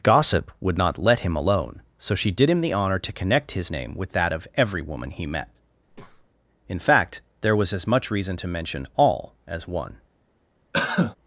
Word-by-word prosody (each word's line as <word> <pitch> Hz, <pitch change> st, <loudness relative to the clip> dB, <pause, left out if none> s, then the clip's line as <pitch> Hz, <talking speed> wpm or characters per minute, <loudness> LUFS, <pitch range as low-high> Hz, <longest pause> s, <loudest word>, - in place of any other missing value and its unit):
Gossip -, -, +6 dB
would 90 Hz, -3 st, -2 dB
not 90 Hz, -2 st, +1 dB
let 120 Hz, +1 st, +4 dB
him 85 Hz, -4 st, -3 dB
alone, 95 Hz, +5 st, -1 dB, 0.2 s
so -, -, -2 dB
she 105 Hz, -, +1 dB
did 135 Hz, -, +4 dB
him 170 Hz, 0 st, +3 dB
the 165 Hz, -, -1 dB
honor 95 Hz, -1 st, +1 dB
to -, -, -4 dB
connect 145 Hz, +11 st, 0 dB
his 90 Hz, -3 st, -3 dB
name 70 Hz, -6 st, -7 dB
with 95 Hz, +1 st, -8 dB
that 85 Hz, -2 st, +1 dB
of 80 Hz, +1 st, -6 dB
every 100 Hz, -, +1 dB
woman 65 Hz, +3 st, -10 dB
he 85 Hz, -, -9 dB
met. 75 Hz, +1 st, -6 dB, 1.2 s
In -, -, -6 dB
fact, -, -, +3 dB, 0.2 s
there 110 Hz, 0 st, +3 dB
was 105 Hz, -2 st, +2 dB
as 95 Hz, -4 st, -4 dB
much 125 Hz, +3 st, +1 dB
reason 95 Hz, -3 st, -3 dB
to 90 Hz, -, -6 dB
mention 80 Hz, -5 st, -5 dB
all -, -, +3 dB
as -, -, -9 dB
one. -, -, -7 dB
95 Hz, 185 wpm, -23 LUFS, 85-105 Hz, 1.2 s, Gossip